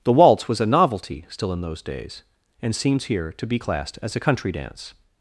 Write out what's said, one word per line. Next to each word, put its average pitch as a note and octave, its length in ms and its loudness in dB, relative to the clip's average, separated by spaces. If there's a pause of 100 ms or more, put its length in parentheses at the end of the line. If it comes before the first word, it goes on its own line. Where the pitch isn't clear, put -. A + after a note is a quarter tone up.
The A#2+ 100 4
waltz C#3 340 8
was A2+ 120 -2
a A2+ 60 2
novelty A2+ 640 0
still F#2 240 -4
in F2 80 -4
those D#2+ 200 -6
days, - 420 -10 (380)
and A2+ 140 -2
seems C#3 300 0
here E2+ 280 -4
to - 120 -8
be A#2+ 140 -2
classed D2+ 440 -6
as A2 140 -8
a A#2+ 60 -4
country B2 340 0
dance. - 400 -10 (280)